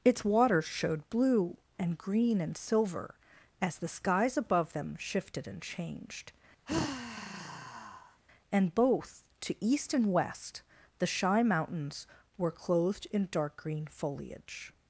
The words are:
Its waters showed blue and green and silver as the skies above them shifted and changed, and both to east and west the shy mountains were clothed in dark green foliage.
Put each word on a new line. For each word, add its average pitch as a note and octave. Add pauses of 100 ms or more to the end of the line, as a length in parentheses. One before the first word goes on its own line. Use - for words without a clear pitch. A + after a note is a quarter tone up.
Its B3
waters G#3
showed D#3+
blue A3+ (200)
and E3+
green A3
and D#3
silver G#3+ (460)
as -
the E3+
skies G3+
above F3+
them D3+
shifted -
and G2
changed, - (2250)
and F#3+
both A3+ (160)
to -
east B3+
and A3+
west - (360)
the F3+
shy G3+
mountains D#3+ (300)
were E3+
clothed F3
in G3
dark D3+
green D#3
foliage. - (160)